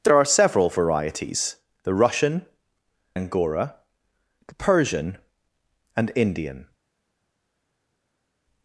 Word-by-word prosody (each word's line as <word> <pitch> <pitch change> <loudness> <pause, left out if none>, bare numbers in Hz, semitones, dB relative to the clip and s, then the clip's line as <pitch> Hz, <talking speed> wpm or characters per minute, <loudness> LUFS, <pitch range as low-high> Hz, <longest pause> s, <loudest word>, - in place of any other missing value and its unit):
There 145 - +7
are 140 - +6
several 145 - +5
varieties 80 -3 -2 0.3
the 95 - -2
Russian, 145 - +2 0.7
Angora, 90 -3 -3 0.7
the - - -22
Persian, 85 +6 +1 0.8
and 115 -1 -1
Indian. 80 - -2
95 Hz, 75 wpm, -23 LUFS, -, 0.8 s, There